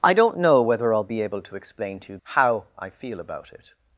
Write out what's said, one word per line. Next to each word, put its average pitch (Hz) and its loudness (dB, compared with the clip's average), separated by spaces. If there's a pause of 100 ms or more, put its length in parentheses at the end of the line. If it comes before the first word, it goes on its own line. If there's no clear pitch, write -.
"I 185 4
don't 220 4
know 160 4
whether 117 0
I'll 107 0
be 110 -6
able 104 -6
to - -18
explain 98 -12
to - -18
you 98 -14
how 120 0 (140)
I 95 -12
feel 113 -12
about 80 -14
it. - -20 (240)